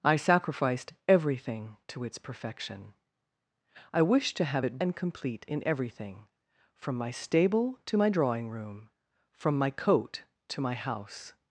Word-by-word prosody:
I 150 Hz, +2 st, +7 dB
sacrificed 155 Hz, -6 st, +2 dB
everything 130 Hz, -, +3 dB
to 125 Hz, -, -8 dB
its 115 Hz, -, -7 dB
perfection. 110 Hz, -4 st, -10 dB, 1.0 s
I 165 Hz, -, +4 dB
wished 260 Hz, -, +4 dB
to 180 Hz, -, +2 dB
have 135 Hz, -3 st, 0 dB
it 130 Hz, 0 st, -2 dB
and 180 Hz, 0 st, +1 dB
complete 150 Hz, -, -5 dB
in 150 Hz, -1 st, -4 dB
everything, 110 Hz, -9 st, -4 dB, 0.5 s
from 135 Hz, -3 st, -5 dB
my 120 Hz, 0 st, -4 dB
stable 220 Hz, -, +2 dB
to 215 Hz, -, 0 dB
my 210 Hz, 0 st, +5 dB
drawing 120 Hz, -, +1 dB
room, 110 Hz, -1 st, -11 dB, 0.4 s
from 150 Hz, -2 st, 0 dB
my 135 Hz, 0 st, +2 dB
coat 135 Hz, -, +1 dB, 0.3 s
to -, -, -4 dB
my 125 Hz, -2 st, -1 dB
house. 115 Hz, -5 st, -7 dB
135 Hz, 145 wpm, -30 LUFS, 115-165 Hz, 1.0 s, I